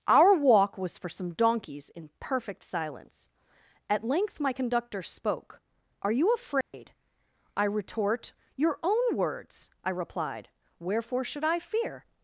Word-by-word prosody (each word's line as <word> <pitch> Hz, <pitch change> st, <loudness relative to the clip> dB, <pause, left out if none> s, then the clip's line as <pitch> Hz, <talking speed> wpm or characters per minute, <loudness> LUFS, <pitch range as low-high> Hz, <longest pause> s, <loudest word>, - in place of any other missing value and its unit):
Our 400 Hz, -, +10 dB
walk 225 Hz, -, +6 dB
was 185 Hz, -2 st, -2 dB
for 180 Hz, -, -8 dB
some 175 Hz, +1 st, -5 dB
donkeys 200 Hz, -10 st, 0 dB
in 165 Hz, -3 st, -14 dB
perfect 235 Hz, -8 st, -4 dB
silence. 155 Hz, -2 st, -6 dB, 0.6 s
At 210 Hz, +2 st, +1 dB
length 350 Hz, -, 0 dB
my 275 Hz, -3 st, +1 dB
conductor 240 Hz, -5 st, -2 dB
spoke. -, -, -4 dB, 0.4 s
"Are 200 Hz, -, +1 dB
you 335 Hz, -, +4 dB
afraid?" 285 Hz, -, -4 dB, 0.6 s
"I 205 Hz, -, +3 dB
retort 210 Hz, +2 st, -1 dB, 0.2 s
your 320 Hz, +4 st, +1 dB
own 445 Hz, +8 st, +2 dB
words," -, -, -3 dB
I -, -, 0 dB
replied: -, -, -5 dB, 0.3 s
"wherefore 230 Hz, +8 st, -2 dB
should 290 Hz, +4 st, -3 dB
I 330 Hz, +2 st, +3 dB
fear?" 440 Hz, +7 st, -4 dB
235 Hz, 135 wpm, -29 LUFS, 200-310 Hz, 0.6 s, Our